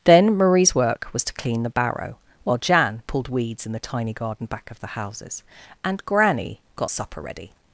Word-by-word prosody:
Then 180 +5 +9
Marie's 185 -1 +6
work 125 -3 0
was 115 +1 0
to - - -4
clean 115 -3 -3
the 120 - -3
barrow, 120 +1 -2 0.3
while 125 - +1
Jan 120 - +3
pulled 135 -3 -5
weeds 115 -3 -4
in 110 - -8
the 110 - -6
tiny 115 0 -5
garden 115 0 -7
back - - -10
of 115 - -17
the - - -11
houses, 110 0 -9 0.4
and 190 +1 -3
Granny 210 +1 +2 0.2
got - - -4
supper - - -7
ready. - - -13
120 Hz, 195 wpm, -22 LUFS, 115-180 Hz, 0.4 s, Then